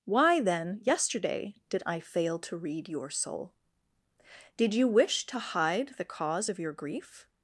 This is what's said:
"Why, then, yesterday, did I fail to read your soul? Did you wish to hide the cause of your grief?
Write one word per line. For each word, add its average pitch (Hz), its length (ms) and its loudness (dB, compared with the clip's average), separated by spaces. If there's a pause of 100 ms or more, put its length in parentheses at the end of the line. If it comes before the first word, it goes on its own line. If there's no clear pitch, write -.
"Why, 302 360 4
then, 180 420 0
yesterday, - 720 0 (140)
did 190 160 -2
I 170 140 -2
fail 165 400 -2
to 170 180 -8
read 156 320 -6
your 143 200 -6
soul? 160 440 -6 (1040)
Did 226 160 4
you 254 140 4
wish 240 400 4
to 254 120 -8
hide 190 580 0
the - 80 -6
cause 165 440 -2
of 190 120 -4
your 160 120 -4
grief? - 560 -10 (160)